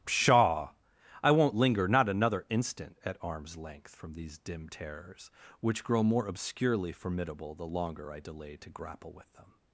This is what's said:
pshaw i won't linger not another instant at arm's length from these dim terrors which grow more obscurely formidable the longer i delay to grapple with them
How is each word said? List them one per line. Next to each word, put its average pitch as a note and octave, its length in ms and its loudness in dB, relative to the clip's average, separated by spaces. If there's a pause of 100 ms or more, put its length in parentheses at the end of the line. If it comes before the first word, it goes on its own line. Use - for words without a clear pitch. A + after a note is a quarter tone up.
pshaw F2 680 4 (500)
i D3 80 6
won't D3 240 4
linger G#2+ 340 4
not A#2+ 200 4
another G2+ 400 0
instant - 560 -4
at F#2+ 180 -6
arm's E2 360 -8
length D#2 360 -14
from D#2+ 200 -14
these D#2 240 -12
dim D#2+ 320 -10
terrors D#2 600 -14 (300)
which A2+ 240 0
grow A#2 180 4
more A2 240 4
obscurely G2+ 680 -2
formidable E2 640 -6
the E2 140 -10
longer D#2+ 440 -4
i D2+ 80 -12
delay D2+ 380 -14
to - 120 -18
grapple D#2+ 420 -14
with D#2 220 -20
them - 260 -20 (140)